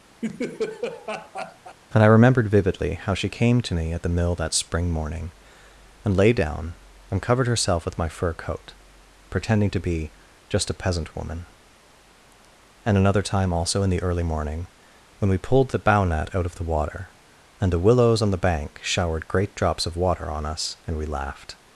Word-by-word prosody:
And 110 - +6
I 105 - +10
remembered 115 0 +8
vividly 100 -2 +1
how - - -1
she - - -2
came 120 +1 +3
to 95 - -4
me 80 -1 -3
at 85 0 -6
the - - -3
mill 85 0 0
that 80 -1 -3
spring 85 +1 0
morning 80 +1 -6 0.7
and 100 -3 +1
lay 100 +5 +7
down 85 -5 -4 0.3
and 95 - -2
covered 125 +6 +2
herself 100 -8 +1
with - - -7
my 85 -2 -1
fur 85 +2 -3
coat 85 - -10 0.5
pretending 105 -3 +1
to 100 - -3
be 80 -3 -4 0.4
just - - 0
a - - -3
peasant 85 -4 -4
woman. 85 +2 -9 1.4
And 100 - +3
another 100 +1 +4
time 95 -1 0
also 85 +3 0
in 100 - +1
the 90 -2 0
early 90 -2 -1
morning 80 +1 -5 0.5
when 100 - +1
we 95 - +2
pulled 130 +6 +2
the 115 - -1
bow 105 -2 +4
net 80 +1 -2
out 90 -2 0
of 90 -1 -7
the - - -8
water, 75 -2 -4 0.5
and 95 - +1
the 90 - +2
willows 115 +3 +5
on 105 -2 +2
the 95 - -1
bank 85 -5 -2
showered 80 -2 -1
great 95 +2 -1
drops - - 0
of 85 - -7
water 90 -1 -1
on 75 0 -6
us 80 +2 -4
and 80 -2 -5
we 75 - -5
laughed... 70 -2 -8
90 Hz, 180 wpm, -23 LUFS, 80-100 Hz, 1.4 s, I